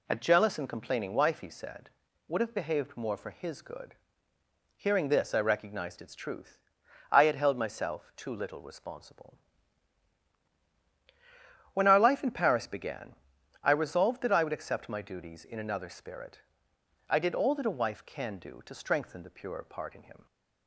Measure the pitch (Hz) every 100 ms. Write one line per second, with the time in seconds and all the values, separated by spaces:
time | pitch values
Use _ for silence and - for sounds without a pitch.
0 | _ 117 - 170 208 - 135 113 - 127
1 | 98 113 151 156 85 - - - - _
2 | _ _ _ - 226 220 151 151 131 -
3 | 113 101 104 - 175 147 - - - -
4 | _ _ _ _ _ _ _ _ 196 202
5 | 143 139 139 113 107 107 104 101 90 -
6 | 92 - - 120 - _ _ _ _ -
7 | - 135 156 135 143 127 110 - 87 80
8 | - - - 107 101 73 73 - 87 80
9 | - - - - _ _ _ _ _ _
10 | _ _ _ _ _ _ _ _ _ _
11 | _ _ _ - - - - - 196 196
12 | 226 277 262 - 170 120 - 98 87 57
13 | - - _ _ _ _ 135 147 151 175
14 | 202 240 240 190 156 151 - 117 - 107
15 | 101 92 82 82 - 110 107 101 87 -
16 | - 82 - - _ _ _ _ _ _
17 | _ 156 175 - 220 285 240 139 113 107
18 | - - 120 95 78 60 - 135 - 160
19 | - 92 82 - 98 80 - - 78 -
20 | - - _ _ _ _